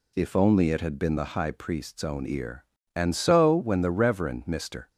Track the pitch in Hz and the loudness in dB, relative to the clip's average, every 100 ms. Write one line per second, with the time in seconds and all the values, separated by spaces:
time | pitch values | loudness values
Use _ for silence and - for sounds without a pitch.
0 | _ - 85 95 101 101 82 80 82 71 | _ -4 -2 2 4 6 4 0 -4 -2
1 | 82 78 73 98 78 71 - 80 - - | -2 -2 -4 -4 -6 -6 -6 -6 -8 -10
2 | 80 71 64 69 58 64 _ _ _ 87 | -8 -6 -6 -6 -8 -12 _ _ _ -4
3 | 87 82 - 170 156 165 120 92 87 87 | -2 0 4 6 6 2 0 0 0 2
4 | 120 95 78 62 71 80 - 60 - | 0 0 -4 -4 -6 -6 -6 -14 -16